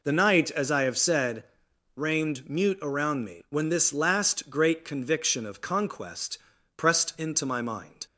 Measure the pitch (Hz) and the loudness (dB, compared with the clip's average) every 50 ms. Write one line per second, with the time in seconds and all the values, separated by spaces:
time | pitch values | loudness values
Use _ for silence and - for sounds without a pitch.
0 | _ 147 147 165 196 208 196 170 143 - - 156 139 131 151 139 135 131 117 - | _ 2 2 4 4 6 6 6 4 2 -2 -2 0 2 2 2 2 2 0 0
1 | - 175 165 147 131 123 117 110 - _ _ _ _ _ _ _ _ _ _ 127 | 2 2 2 2 2 0 -4 -6 -12 _ _ _ _ _ _ _ _ _ _ -6
2 | 143 156 156 156 156 156 147 131 135 - 139 170 196 202 190 190 156 147 139 143 | -4 -2 0 0 0 -2 -4 -6 -8 -6 -2 2 2 2 0 0 -4 -4 -2 0
3 | 147 151 147 135 113 98 85 - - _ 143 147 156 160 170 165 - - 143 143 | 0 0 0 -2 -4 -6 -10 -16 -14 _ -2 -2 0 0 2 2 2 0 0 0
4 | 160 170 185 208 196 - - - - 147 131 147 160 165 165 160 - - 147 135 | 0 2 2 2 2 0 -2 -2 -6 -6 0 2 4 4 2 0 -4 -6 -6 -6
5 | 127 127 160 156 160 - - 131 113 104 98 - - - 175 202 208 185 - - | 0 -2 -2 0 2 0 0 0 -4 -8 -10 -10 -6 -2 -2 -2 -2 -2 -6 -10
6 | 101 87 85 - - - - - _ _ _ _ _ _ _ - - 160 165 - | -12 -12 -10 -10 -8 -8 -10 -12 _ _ _ _ _ _ _ 2 2 4 4 4
7 | - - - - 160 160 151 - 147 135 127 120 117 120 110 98 92 - - _ | 0 -2 -4 -6 -6 -2 -2 -2 -2 -2 -2 -2 -4 -4 -6 -8 -10 -16 -18 _
8 | - _ _ | -20 _ _